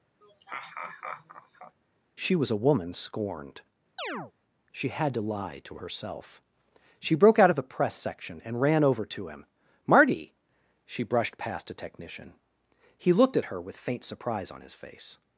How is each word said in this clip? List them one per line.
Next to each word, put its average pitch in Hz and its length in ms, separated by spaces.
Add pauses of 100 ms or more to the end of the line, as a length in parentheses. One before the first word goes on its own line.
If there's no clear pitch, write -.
(2250)
She - 140
was 135 160
a 104 120
woman 104 320
scorned. 85 680 (1080)
She - 200
had 147 240
to 117 80
lie 98 420
to - 120
herself. - 680 (580)
She - 140
broke 208 240
out 190 120
of 170 60
the 139 160
press 123 240
section - 500
and 117 160
ran 147 240
over 113 220
to 95 220
him. 73 180 (400)
"Marty!" 165 480 (500)
She - 200
brushed 117 340
past - 320
a 95 40
technician. - 600 (640)
He 175 160
looked 254 220
at 139 100
her 90 160
with 92 160
faint 123 260
surprise 104 460
on 67 120
his 67 120
face. - 460 (180)